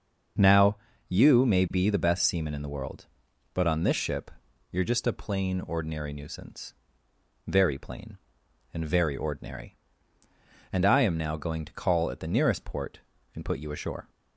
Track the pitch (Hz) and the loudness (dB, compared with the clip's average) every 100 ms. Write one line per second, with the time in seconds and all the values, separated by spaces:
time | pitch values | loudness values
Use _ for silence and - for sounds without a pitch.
0 | _ _ _ - 98 101 101 - _ _ | _ _ _ 4 6 8 6 2 _ _
1 | _ 90 139 123 131 92 92 92 95 98 | _ 4 6 6 4 2 2 2 2 2
2 | 87 87 - 85 78 73 71 71 65 - | 0 0 -2 -2 -4 -4 -6 -6 -6 -10
3 | - _ _ _ _ - 85 78 95 156 | -18 _ _ _ _ -2 0 2 0 0
4 | - 71 - - _ _ _ 90 90 120 | -4 -6 -6 -20 _ _ _ -2 0 0
5 | 120 - - 98 92 92 - 82 78 78 | -2 -4 -6 -2 -2 -2 -4 -4 -4 -4
6 | 73 73 71 - - - - _ _ _ | -6 -8 -10 -12 -14 -16 -18 _ _ _
7 | _ _ _ _ - 95 90 67 - 60 | _ _ _ _ 0 2 4 0 -8 -12
8 | - 92 _ _ _ _ _ 82 80 87 | -12 -16 _ _ _ _ _ -6 0 0
9 | 80 67 76 69 55 62 57 _ _ _ | 0 -2 -4 -6 -10 -12 -14 _ _ _
10 | _ _ _ _ _ - _ 95 95 127 | _ _ _ _ _ -20 _ 2 4 4
11 | 110 82 78 78 80 80 78 - - 85 | 2 0 -2 -2 -2 -4 -6 -6 0 0
12 | 80 64 80 107 147 95 - 73 69 - | 0 -4 -2 0 0 -2 -6 -6 -8 -10
13 | _ _ _ 78 73 73 76 76 - 80 | _ _ _ -10 -4 -4 -4 -6 -6 -8
14 | - _ _ | -12 _ _